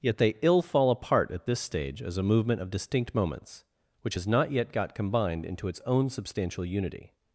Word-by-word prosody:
Yet 115 -6 +1
they 110 -2 +4
ill 175 +2 +7
fall 145 -7 +4
apart 120 - +2
at 90 +5 -9
this 120 0 0
stage 70 - -5
as 90 +1 -7
a 95 - -1
movement 110 +1 +3
of 95 0 -8
distinct 105 +5 -2
moments, 95 -9 -3 0.4
which - - -3
has 95 0 -4
not 120 +5 +3
yet 120 -3 0
got 100 -3 -2
combined 100 -6 -1
into 90 0 -6
its 90 - -7
own 130 +2 +3
substantial 95 -7 -5
unity. 90 0 -5
105 Hz, 205 wpm, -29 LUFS, 95-120 Hz, 0.4 s, ill